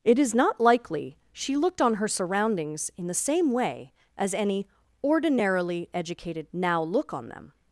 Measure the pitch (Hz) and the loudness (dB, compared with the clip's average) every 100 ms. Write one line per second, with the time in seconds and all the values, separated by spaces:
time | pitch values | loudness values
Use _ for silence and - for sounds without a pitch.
0 | - 240 269 220 339 - 233 240 - 156 | 6 4 4 4 2 4 4 4 2 -8
1 | 135 - _ - - 277 349 - 254 214 | -8 -14 _ -10 -4 0 0 2 0 2
2 | 214 - 175 196 220 190 151 156 - - | -2 -2 -2 0 0 -2 -4 -8 -10 -8
3 | 175 175 - 330 320 240 202 123 131 _ | -4 -2 0 2 2 0 -2 -6 -16 _
4 | _ - 196 196 202 196 202 _ _ _ | _ -4 -2 0 0 -2 -6 _ _ _
5 | 277 320 320 254 202 185 175 175 175 180 | 0 2 2 2 2 0 -2 -4 -6 -6
6 | 165 170 175 160 151 175 180 170 160 220 | -6 -8 -8 -8 -8 -4 0 0 0 -2
7 | 311 143 117 - 151 _ _ | -2 -10 -10 -16 -18 _ _